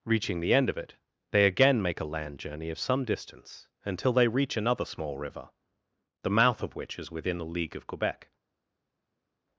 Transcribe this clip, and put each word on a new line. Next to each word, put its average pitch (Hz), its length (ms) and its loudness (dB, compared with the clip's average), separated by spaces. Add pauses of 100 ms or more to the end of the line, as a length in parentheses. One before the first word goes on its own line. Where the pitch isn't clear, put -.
Reaching 107 340 0
the 87 140 2
end 131 160 4
of - 80 -4
it - 180 -10 (360)
they 101 140 6
again 123 360 4
make 90 180 -2
a 80 60 -2
land 76 340 -6
journey 78 300 -6
of 80 100 -6
some 131 260 -2
distance - 640 -8 (180)
until 101 280 0
they 123 140 6
reach 131 300 -2
another 117 280 0
small 73 320 -6
river, 71 320 -8 (760)
the 95 60 0
mouth 117 320 4
of 87 140 -6
which 71 240 -8
is 80 120 -10
within 85 280 -4
the 82 80 -6
league 85 300 -4
of - 100 -10
Quebec." - 440 -6 (1300)